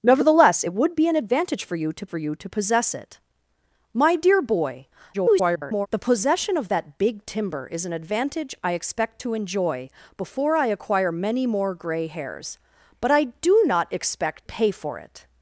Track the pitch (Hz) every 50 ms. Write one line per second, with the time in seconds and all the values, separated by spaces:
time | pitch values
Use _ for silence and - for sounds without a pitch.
0 | - 233 262 269 302 311 311 320 302 - - - - 175 175 202 277 339 339 311
1 | 311 330 320 311 233 190 247 285 359 - 285 202 - - 180 170 156 156 156 -
2 | 196 - - 165 156 151 151 - - 185 - 214 202 196 233 233 233 - - 131
3 | - _ - _ _ _ _ _ _ _ _ _ _ _ _ _ _ _ _ 226
4 | 285 320 349 320 330 359 392 392 294 - 220 175 156 135 127 131 135 _ _ _
5 | - - _ - 185 - 415 370 233 175 175 160 151 - - - 202 - - 202
6 | - 247 247 208 196 269 320 370 - - 381 330 226 175 202 170 - 151 - _
7 | 190 233 220 202 _ - - 220 214 190 160 139 131 - - 165 175 180 165 165
8 | 160 160 208 220 262 285 - 330 311 262 - _ - 180 175 175 - - - -
9 | 220 - _ _ - 240 226 220 208 175 185 202 180 170 139 127 131 131 _ -
10 | - - _ - 190 - - 262 277 302 320 320 285 233 208 190 - - 208 190
11 | 190 175 165 170 190 214 233 254 262 240 220 196 196 196 185 175 - 170 160 165
12 | 165 160 151 170 139 123 78 - - - - _ _ _ _ _ _ _ _ _
13 | - 240 294 294 302 240 - _ - 339 392 453 440 285 185 170 165 - - 175
14 | - - - _ 180 156 - - _ - - - 226 214 180 - - 147 117 78
15 | 76 - _ - - _ _ _